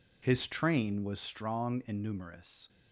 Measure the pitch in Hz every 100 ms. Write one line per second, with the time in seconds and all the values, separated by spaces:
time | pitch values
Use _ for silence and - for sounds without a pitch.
0 | _ _ - 123 - - 160 156 107 101
1 | 101 101 - - 110 113 120 123 - 104
2 | 107 104 87 85 - - - _ _